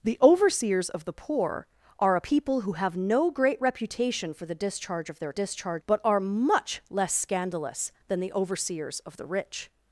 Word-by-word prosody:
The 225 +2 0
overseers 260 - +6
of 170 -3 -8
the 175 - -7
poor 305 - -3 0.3
are 195 -3 +5
a 175 - +1
people 270 - +1
who 205 -2 -3
have 190 -2 -2
no 235 - +3
great 265 -3 +2
reputation 240 -7 -1
for 170 +3 -12
the 170 - -6
discharge 175 -3 -5
of 160 -1 -12
their 150 -4 -6
discharge, 175 -2 -5
but 215 0 +3
are 210 -3 +4
much 215 - +1
less 195 -2 0
scandalous 180 -4 -2 0.2
than 190 -2 -1
the 185 +1 -5
overseers 190 -4 -3
of - - -17
the - - -12
rich. - - -5
195 Hz, 180 wpm, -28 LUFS, 180-240 Hz, 0.3 s, overseers